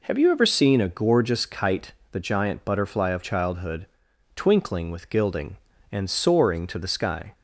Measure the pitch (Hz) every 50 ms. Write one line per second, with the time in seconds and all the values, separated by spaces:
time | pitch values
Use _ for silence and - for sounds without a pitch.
0 | - - 202 262 311 359 349 294 240 - - - 147 139 135 123 101 90 85 -
1 | 107 110 117 120 120 120 120 110 - - - - 107 98 95 - - - - _
2 | _ _ - 95 90 - 107 98 101 101 - - _ 104 101 98 101 - - 104
3 | 95 92 92 90 - - 104 92 90 90 90 87 87 82 80 82 90 _ _ _
4 | _ _ _ _ _ _ _ - - 190 214 202 - - - 87 82 82 85 85
5 | - _ - 107 107 101 90 80 73 - 95 - _ _ _ _ _ _ - 101
6 | 98 92 - - - 175 175 170 135 101 82 85 87 90 - 90 85 95 - -
7 | 117 98 80 82 82 95 - _